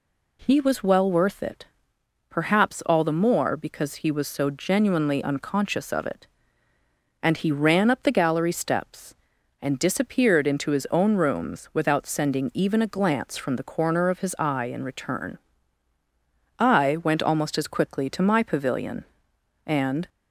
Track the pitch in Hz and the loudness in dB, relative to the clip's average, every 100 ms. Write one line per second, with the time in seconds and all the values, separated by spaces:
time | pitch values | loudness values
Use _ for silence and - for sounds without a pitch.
0 | _ _ _ _ - 285 269 262 190 185 | _ _ _ _ 0 2 2 0 4 4
1 | 196 170 196 - - - - _ _ _ | 4 2 0 -2 -10 -10 -20 _ _ _
2 | _ _ _ - 160 208 - - - 160 | _ _ _ -6 0 2 2 0 2 2
3 | 156 156 220 190 131 147 156 - 147 - | 2 2 2 2 0 -2 -8 -6 -6 -2
4 | 156 147 143 - 143 143 - 196 214 170 | -2 -2 -4 -2 -2 -2 -2 2 2 2
5 | 147 143 - 139 - 196 202 - - 73 | 0 0 -2 -4 -2 -2 -2 -4 -4 -4
6 | - - - _ _ _ _ _ _ _ | -4 -10 -18 _ _ _ _ _ _ _
7 | _ _ 160 160 160 143 151 170 214 262 | _ _ -2 0 -2 2 4 4 4 2
8 | - 240 165 165 170 - - 117 - - | 2 2 2 2 -2 -4 -2 -4 -4 -20
9 | - _ _ _ _ _ 139 135 175 - | -20 _ _ _ _ _ -4 0 0 0
10 | 247 - 247 165 143 143 - 143 - 160 | -4 2 4 4 2 -2 -2 -2 0 0
11 | 208 208 151 87 78 87 - 160 151 147 | 2 2 2 0 -6 -10 -6 -2 0 0
12 | - - 147 135 135 - 190 220 226 190 | -2 -2 0 0 -2 -2 0 0 -2 0
13 | 196 131 - - - 123 - - 160 165 | 0 0 -4 -8 -6 -6 -6 -2 0 0
14 | 180 180 190 - 156 135 120 123 131 - | 0 -2 -6 -2 -2 -2 -6 -6 -8 -10
15 | - 127 92 - _ _ _ _ _ _ | -8 -6 -8 -12 _ _ _ _ _ _
16 | _ _ _ _ _ - 247 196 139 156 | _ _ _ _ _ 0 4 6 4 0
17 | 160 156 - 156 156 - 147 - 151 - | 0 0 0 0 0 -4 -4 -2 -2 -2
18 | 135 - 190 220 226 151 135 120 101 - | -6 0 2 2 0 -2 0 -2 -6 -10
19 | - _ _ _ _ _ - 151 135 143 | -14 _ _ _ _ _ -4 0 0 -4
20 | 175 _ _ | -8 _ _